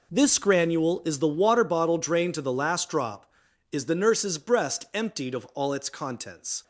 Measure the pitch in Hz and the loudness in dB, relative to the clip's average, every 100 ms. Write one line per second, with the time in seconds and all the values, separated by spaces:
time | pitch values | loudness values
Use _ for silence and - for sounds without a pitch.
0 | _ 175 285 - 202 185 170 165 160 185 | _ 2 4 4 4 4 4 2 2 0
1 | 165 143 156 151 208 233 175 165 165 170 | -4 0 0 4 4 4 2 2 2 0
2 | 147 170 175 156 135 127 151 175 - 156 | 0 0 0 -2 -4 -2 -2 -2 -2 -2
3 | 117 101 _ _ _ _ _ 147 123 165 | -4 -8 _ _ _ _ _ -6 -2 2
4 | 214 220 202 156 - 233 143 - - 202 | 2 2 -2 -6 0 0 0 -6 -6 -6
5 | 220 - 127 123 - 143 139 139 - - | -6 -6 -6 -6 -8 -4 -2 -2 -8 -8
6 | 143 120 107 85 - - | -8 -8 -12 -14 -10 -10